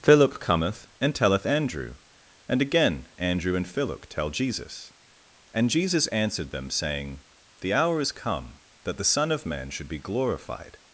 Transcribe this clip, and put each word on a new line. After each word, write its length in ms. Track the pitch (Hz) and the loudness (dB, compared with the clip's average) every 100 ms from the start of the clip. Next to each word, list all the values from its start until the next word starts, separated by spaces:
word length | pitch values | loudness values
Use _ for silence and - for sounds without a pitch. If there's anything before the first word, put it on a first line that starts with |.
Philip 360 | - 151 139 - | 10 8 8 2
cometh 480 | - 82 82 104 - - | 2 2 2 -4 -16 -2
and 140 | 139 | -2
telleth 320 | 143 107 98 | 4 4 4
Andrew: 480 | 107 147 139 76 60 64 _ - - - - | 2 0 -2 -4 -8 -12 _ -20 -20 -20 -2
and 100 | 127 | 0
again 480 | 139 165 135 71 67 - | 2 4 2 0 -8 -4
Andrew 360 | 90 90 87 | 0 0 0
and 120 | 90 90 | 0 -2
Philip 400 | - 127 73 - | -4 -4 -6 -8
tell 220 | - 76 | -4 -4
Jesus. 640 | 76 131 107 - - - - _ _ _ - - | -2 -4 -4 -10 -14 -18 -20 _ _ _ -20 -6
And 160 | 110 120 | 0 2
Jesus 380 | 156 185 170 - | 2 2 0 0
answered 420 | 110 107 - 71 | 0 -2 -2 -6
them, 220 | 69 67 | -8 -6
saying, 480 | - 78 71 69 69 - - - - | -4 -2 -4 -6 -12 -16 -20 -20 -8
The 160 | 92 | -2
hour 260 | 117 165 160 | 0 2 0
is 140 | 139 | -4
come, 460 | - 120 78 65 - _ - - | -6 -6 -6 -6 -18 _ -10 -8
that 100 | 104 | -4
the 80 | |
Son 260 | 98 - 156 | -2 0 0
of 160 | 151 85 | -2 -4
man 240 | 71 65 | -6 -8
should 200 | - 71 | -10 -8
be 80 | 78 | -8
glorified. 840 | 82 113 131 82 - 58 - - - | -4 -2 -2 -4 -6 -12 -12 -20 -20